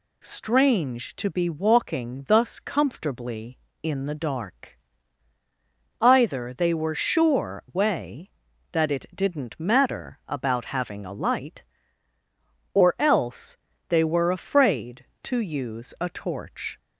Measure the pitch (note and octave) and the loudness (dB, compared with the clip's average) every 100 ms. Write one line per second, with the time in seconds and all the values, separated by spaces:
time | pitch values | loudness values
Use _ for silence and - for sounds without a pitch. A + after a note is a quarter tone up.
0 | _ _ - - - B3 C#4 G#3+ C#3 A#2 | _ _ -10 -8 2 4 6 4 0 -4
1 | - - G3+ F3+ F3 D3 G3+ A#3 - C#3+ | -10 -4 -2 0 -2 0 4 4 4 -4
2 | A#2+ C3 C3+ G#3+ A#3+ - - C#4+ D4 - | -4 -8 4 4 4 -6 -2 0 0 0
3 | D#3 A#2+ A#2+ A2 A2+ - _ _ D#3+ C#3 | -6 -4 -6 -6 -8 -14 _ _ -4 -2
4 | C#3 D3+ D#3 C3 G2 _ - _ _ _ | -4 -4 -2 -2 -6 _ -20 _ _ _
5 | _ _ _ _ _ _ _ _ _ _ | _ _ _ _ _ _ _ _ _ _
6 | A#3+ C4 A#3 C3 A#2+ B2+ F3 E3 D#3+ D3+ | 4 6 4 0 -6 0 0 2 -2 -2
7 | - D#4+ D#4+ C4 G#2 F#2+ - F3 G#3+ D#3+ | 0 4 4 2 0 -8 -6 0 0 0
8 | F2+ A2+ F#3 _ _ _ _ D#3+ D3+ C3+ | -6 -12 -14 _ _ _ _ 0 0 -2
9 | - - F#3+ E3 B2 - E3+ A#3+ C4+ G2+ | -6 -2 -2 -2 -8 -4 0 2 2 -2
10 | D2 - - C#3+ C3+ B2 - C3+ B2+ G2+ | -10 -16 -8 -4 0 -2 -2 -4 -4 -6
11 | F#2+ G2+ F#3+ B3 C#3+ - _ _ _ _ | -8 -4 -4 -4 -8 -16 _ _ _ _
12 | _ _ _ _ _ _ _ G3+ F3+ - | _ _ _ _ _ _ _ 4 4 4
13 | D4+ G3+ B2 - - - _ _ _ E3 | 2 2 0 -6 -12 -12 _ _ _ 2
14 | D#3+ E3+ E3+ F3+ - C#4+ B3+ C3 A#2 A#2+ | 2 2 0 -2 2 4 4 2 -6 -14
15 | _ _ - B3 G3 D3+ B2 A2 A#2 - | _ _ -4 -2 -2 -2 -4 -6 -10 -6
16 | F3+ - F#3 C3+ D#2+ - - - _ | -6 -4 -6 -6 -8 -10 -10 -10 _